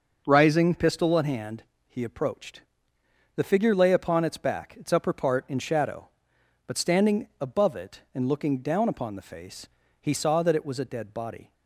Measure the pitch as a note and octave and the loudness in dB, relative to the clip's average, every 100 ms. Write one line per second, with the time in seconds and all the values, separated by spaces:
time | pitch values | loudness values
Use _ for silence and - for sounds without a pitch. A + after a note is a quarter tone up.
0 | _ _ - C#3+ D3+ D#3 E3+ E3+ E3 - | _ _ 4 6 6 4 2 2 0 0
1 | E3+ E3 D3 B2 G#2+ A2 _ _ _ C3 | 0 0 0 -6 -8 -12 _ _ _ -8
2 | A#2 - C#3+ G2 - - _ _ _ _ | -8 -4 -6 -6 -16 -20 _ _ _ _
3 | _ _ _ - - G3 A3+ F#3+ F#3 F3+ | _ _ _ -8 0 2 4 4 6 4
4 | - E3 D#3+ - C3+ F#2 - - - E3+ | 2 0 0 -2 -6 -6 -10 -18 -2 0
5 | - - C#3 B2+ - C3 - D#3 B2+ - | 0 -2 0 -2 -2 -8 -2 -2 -2 -6
6 | - _ _ _ _ _ - - - F3 | -16 _ _ _ _ _ -10 -6 0 2
7 | G#3+ G#3 - _ C3 G3+ G3+ G#2+ F#2 - | 2 0 -6 _ -6 0 0 -2 -14 -18
8 | _ C3+ B2+ C#3+ D#3 C3 C#3 F3 A3+ - | _ -6 -2 -2 -2 -4 -2 -2 -2 -4
9 | A#2 G2 - E2 F#2 - - _ _ _ | -8 -10 -14 -18 -16 -20 -20 _ _ _
10 | D3 C#3+ D#3+ D#3+ E3+ D#3 D3 C3 B2 B2 | -6 -2 0 0 2 0 -4 -8 -8 -10
11 | G2+ A#2 A2+ G2 - _ | -10 -10 -10 -12 -20 _